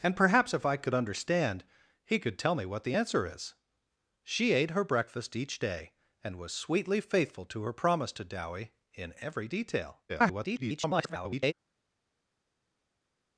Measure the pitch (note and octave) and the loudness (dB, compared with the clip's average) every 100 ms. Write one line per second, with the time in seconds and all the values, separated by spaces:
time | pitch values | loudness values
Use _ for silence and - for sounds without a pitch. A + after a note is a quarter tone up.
0 | F3 F#3+ F#3+ A#3+ B3 D#3 C#3+ C#3 - B2+ | 0 6 6 6 4 0 2 0 2 2
1 | A2+ G2 - F3 C3 F#2 - _ _ _ | 0 -4 0 2 2 -2 -8 _ _ _
2 | - G#3+ A#2+ F#2 D#3 E3+ F#2 G#2 B2 F3 | -2 0 0 0 0 0 -2 -4 0 0
3 | A#3 D#3+ F2 D#2+ - _ _ _ _ _ | 2 0 -2 -6 -14 _ _ _ _ _
4 | _ _ - - A#3 C3+ D#3+ E3+ G3+ A#2+ | _ _ -6 0 4 4 4 0 2 2
5 | - A#2+ - A2+ C#3+ - A2 E2+ F2 _ | 0 -6 -6 -4 -4 -2 -2 -4 -8 _
6 | _ _ G#2+ F2+ E2+ - - E3+ F3+ G#3 | _ _ -10 -8 -8 -8 0 0 2 -2
7 | - G3 D3+ - F#2 A2 G#2+ A#2 F3 E3+ | 2 2 2 -4 -8 -4 -4 0 2 2
8 | A#2+ - F2+ F#2+ E2 F2 A2+ _ _ - | 0 -6 -8 -6 -6 -8 -10 _ _ -12
9 | E2+ - C3+ D#3+ A2 F#3+ A#3 G#2 D2+ - | -10 -8 -6 -6 -4 -4 -2 -2 -4 -12
10 | _ D#2+ G#3+ G2 A2 A#3 B2 - D#3 E3+ | _ 0 2 2 -4 -4 -4 -2 0 0
11 | - E3 F#2 - C#3 - _ _ _ _ | -2 -8 -6 0 0 0 _ _ _ _
12 | _ _ _ _ _ _ _ _ _ _ | _ _ _ _ _ _ _ _ _ _
13 | _ _ _ | _ _ _